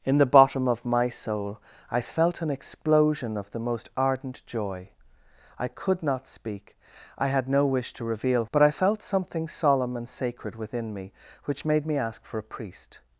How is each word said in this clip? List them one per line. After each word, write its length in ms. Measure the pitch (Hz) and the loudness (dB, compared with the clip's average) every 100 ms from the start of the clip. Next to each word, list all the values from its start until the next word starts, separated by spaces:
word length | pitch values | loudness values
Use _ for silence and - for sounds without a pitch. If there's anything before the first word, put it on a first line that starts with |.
In 140 | - 143 | 2 4
the 80 | |
bottom 420 | 135 135 135 135 127 | 8 8 8 4 0
of 160 | 117 | -2
my 260 | 120 120 123 | 0 0 0
soul 500 | - - 107 101 107 - - - | -2 -4 -4 -4 -8 -18 -20 -6
I 100 | 120 | -6
felt 400 | - - 170 170 | -4 0 0 0
an 80 | 160 | -6
explosion 880 | 139 - - 156 151 151 151 117 107 | -6 -8 -6 2 4 4 0 -4 -6
of 140 | 98 | -6
the 80 | 113 | -6
most 300 | 120 117 - | -4 -4 -6
ardent 480 | - 135 131 131 123 - | -2 -2 -2 -6 -12 -8
joy; 420 | 117 101 92 92 _ - _ _ _ - - | -6 -4 -8 -12 _ -20 _ _ _ -20 -8
I 80 | 123 | -8
could 340 | - - 180 | -4 -4 -2
not 240 | 156 131 | -2 -4
speak; 500 | - - 113 101 - _ _ - - - | -6 -10 -8 -8 -12 _ _ -20 -20 -4
I 80 | 135 | 0
had 200 | 135 127 | 0 2
no 200 | 139 143 | 2 4
wish 260 | 131 123 | 2 -2
to 100 | - | -6
reveal. 420 | 117 110 127 123 110 | -4 0 2 2 2
But 100 | 147 | 4
I 120 | 147 | 4
felt 320 | - 190 214 | 6 0 0
something 440 | - 190 185 165 160 | -2 -2 -2 -4 -4
solemn 480 | - 151 139 123 123 | 0 2 4 0 -4
and 120 | 117 | -6
sacred 460 | - 127 - 107 | -4 -4 -4 -10
within 400 | 113 110 120 113 | -6 -6 -4 -4
me 180 | 101 95 _ - - | -6 -10 _ -20 -10
which 200 | - 143 | -6 -4
made 200 | 156 151 | 0 0
me 140 | 151 147 | 0 -2
ask 260 | 113 - | -2 -6
for 140 | - 110 | -8 -8
a 40 | |
priest. 580 | - - 107 - - - _ | -8 -10 -10 -10 -14 -18 _